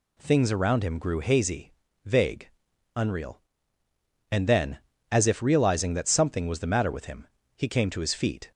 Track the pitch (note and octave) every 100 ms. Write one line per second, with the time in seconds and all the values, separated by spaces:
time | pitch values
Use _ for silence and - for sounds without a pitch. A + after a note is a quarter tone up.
0 | _ _ - D3 A#2+ G#2 F#2+ B2+ G2 D#2+
1 | F2+ E2 F#2 C3+ F#2 E2 - _ _ _
2 | G#2 A#2+ D#2+ - - _ _ _ _ -
3 | A2 F2+ C#2 - _ _ _ _ _ _
4 | _ _ _ G#2+ F#2+ A2+ C#2+ C#2 _ _
5 | _ A#2 A2 - A#2+ D#3 G#2+ F2 F2+ F2
6 | - - D#3 G2 E2+ E2 E2+ A2 G2 C2+
7 | - C#2 - _ _ _ C3+ B2+ G2 F2+
8 | D#2+ - G2+ - -